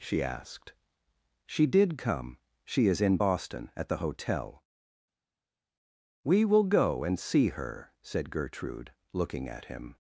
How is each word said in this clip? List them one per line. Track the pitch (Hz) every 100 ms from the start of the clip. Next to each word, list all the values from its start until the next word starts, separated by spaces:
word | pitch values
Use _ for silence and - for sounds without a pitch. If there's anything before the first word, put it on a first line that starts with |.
she | - 87
asked. | 65 60 - - - _ _ _ _ _ _ _
"She | - - 151
did | 185 196
come; | 156 120 73 62 62 _ _
she | - - 107
is | 87
in | 101 95
Boston, | 101 92 - 60 58
at | - -
the | 87
hotel." | 82 69 - 85 53 - _ _ _ _ _ _ _ _ _ _ _ _ _ _ _ _
"We | 127 196
will | 220 214
go | 196 185 98 65
and | 80 92
see | - 151 107
her," | 73 62 53 - _
said | - 90 71
Gertrude, | 78 69 - 65 57 62 _ _
looking | 90 85 71 65
at | 58
him. | - 60 60 - _